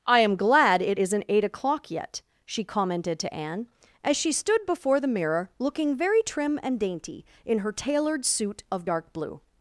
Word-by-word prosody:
"I 240 Hz, -1 st, +8 dB
am 210 Hz, -3 st, +4 dB
glad 220 Hz, -1 st, +6 dB
it 200 Hz, -, 0 dB
isn't 200 Hz, +1 st, 0 dB
eight 210 Hz, +1 st, +3 dB
o'clock 275 Hz, +9 st, -2 dB
yet," -, -, -7 dB, 0.2 s
she 225 Hz, -, -4 dB
commented 175 Hz, -5 st, -2 dB
to -, -, -4 dB
Anne, 165 Hz, +9 st, -7 dB, 0.3 s
as 290 Hz, +2 st, +2 dB
she 320 Hz, +3 st, +1 dB
stood 425 Hz, -, +2 dB
before 285 Hz, -6 st, +1 dB
the 280 Hz, -, -1 dB
mirror 175 Hz, -4 st, -1 dB
looking 285 Hz, +1 st, -1 dB
very 415 Hz, +8 st, +3 dB
trim 295 Hz, -6 st, -2 dB
and 255 Hz, -2 st, -2 dB
dainty 180 Hz, -6 st, -6 dB, 0.2 s
in 225 Hz, -1 st, +1 dB
her 215 Hz, +1 st, -4 dB
tailored 295 Hz, +4 st, -1 dB
suit 210 Hz, -4 st, +1 dB
of 190 Hz, -2 st, -5 dB
dark 165 Hz, -2 st, -4 dB
blue. 155 Hz, -2 st, -8 dB
225 Hz, 185 wpm, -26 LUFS, 185-290 Hz, 0.3 s, I